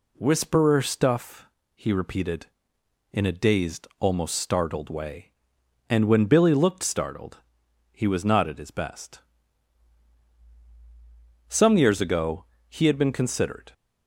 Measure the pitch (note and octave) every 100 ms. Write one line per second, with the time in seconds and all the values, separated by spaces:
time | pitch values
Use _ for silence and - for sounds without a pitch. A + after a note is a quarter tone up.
0 | _ _ B2 D#3 - E3 D3+ C#3+ B2+ -
1 | C3 A#2+ - - _ _ _ _ A2+ F#2+
2 | F2 G2 F2 E2 - _ _ _ _ _
3 | _ - G2 F2 A2+ G#2 E2+ E2 - _
4 | G2 F2+ E2 - - F2+ E2 D#2 D2 D#2
5 | D2+ D2 - _ _ _ _ _ _ A2+
6 | G#2+ A2 G#2 D3+ F3 C#3 F3 F#3 - -
7 | C#2+ C#2 - - _ _ _ _ _ _
8 | G#2 F#2 G#2 G#2+ E2 D2 C#2+ - D#2 -
9 | - - _ _ _ _ _ _ _ _
10 | _ _ _ _ - - - - - -
11 | - - - _ _ - A3 G#3 B2 G2+
12 | F2 E2+ D#2+ D#2+ _ _ _ - D#3 C#3
13 | C#3 B2+ B2 - F#2+ - - _ _ _